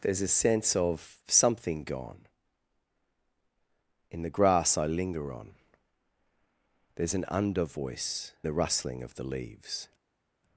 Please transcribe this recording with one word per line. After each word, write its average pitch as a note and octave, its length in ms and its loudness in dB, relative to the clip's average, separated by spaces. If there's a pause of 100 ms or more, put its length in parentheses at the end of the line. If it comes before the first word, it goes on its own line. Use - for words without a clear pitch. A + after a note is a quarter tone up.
There's G2 200 0
a G2 60 0
sense A2 480 4
of F2 520 0
something F2+ 560 2
gone B1 420 -8 (1800)
In E2 140 -6
the E2 80 -4
grass F#2 460 6
I D#2 100 0
linger E2 440 -2
on. A1+ 220 -14 (1400)
There's E2+ 180 -2
an F#2+ 140 -2
under F#2+ 380 0
voice - 680 -8 (100)
the D#2 100 -4
rustling C#2+ 500 -2
of A#1 120 -14
the B1 100 -8
leaves. B1+ 640 -10 (680)